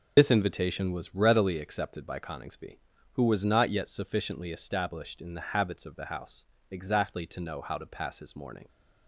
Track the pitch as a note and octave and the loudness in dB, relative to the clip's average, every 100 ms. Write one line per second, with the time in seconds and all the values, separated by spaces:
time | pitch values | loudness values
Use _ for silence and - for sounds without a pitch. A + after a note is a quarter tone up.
0 | _ - C#3+ A#2 G2 - F#2 - F#2+ F2+ | _ 8 8 6 4 0 -2 0 -2 -2
1 | E2 F#2 A2 A2+ G2 E2 D2 - D#2+ D#2 | -6 2 6 6 4 0 -6 -6 -6 -8
2 | C2 C2+ - D#2 A#1 - - - _ _ | -10 -10 -8 -12 -12 -14 -16 -18 _ _
3 | _ - A#2 G#2 G#2 A2 A#2+ G#2 - - | _ 2 4 4 4 4 4 0 -4 -8
4 | G2 G#2+ - F2 F2 E2 - F#2+ F2+ E2 | -4 -2 -2 -6 -6 -8 -4 -4 -4 -6
5 | D2+ - E2+ E2+ - G#2 F#2 E2+ D#2 D#2 | -10 -12 -10 -10 -2 0 0 -4 -12 -12
6 | C#2+ E2 - - _ _ _ F#2 F#2+ G#2 | -10 -10 -10 -18 _ _ _ -12 0 0
7 | G2 F#2 E2 - E2+ D2 - D2+ D2 - | 0 -4 -8 -8 -6 -8 -6 -6 -8 -6
8 | D#2 - D2 D2 C#2 G1+ - _ _ _ | -6 -6 -16 -12 -12 -14 -18 _ _ _